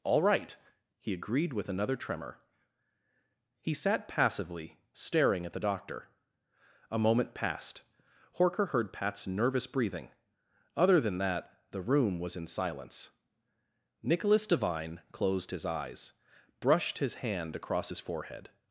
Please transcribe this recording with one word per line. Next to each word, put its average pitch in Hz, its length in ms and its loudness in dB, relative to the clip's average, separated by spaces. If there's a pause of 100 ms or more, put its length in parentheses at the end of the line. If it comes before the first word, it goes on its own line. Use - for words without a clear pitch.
"All 127 200 2
right," 180 320 0 (420)
he - 160 -4
agreed 131 400 -2
with 104 160 -4
another 104 260 0
tremor. 78 440 -6 (1200)
He 156 140 -2
sat 208 320 -2
passively 87 680 -2 (160)
staring 113 520 2
at 85 80 -8
the 117 60 -4
Doctor; 95 500 -4 (840)
a 113 80 -2
moment 113 360 4
passed. - 480 -6 (540)
Horker 180 340 2
heard 110 240 0
Pat's - 340 -4
nervous 117 400 0
breathing; 90 440 -2 (680)
other 175 240 6
than 101 160 0
that, 92 540 -2
the 98 100 -4
room 110 360 2
was 87 200 -4
in 82 100 -6
silence. 78 640 -6 (920)
Nicholas 202 460 2
Devine 85 540 0 (100)
closed 95 400 0
his 85 140 -4
eyes, 73 480 -4 (480)
brushed 156 380 2
his 131 160 -2
hand 87 420 -4
across 90 320 -2
his - 140 -6
forehead. 76 500 -8 (200)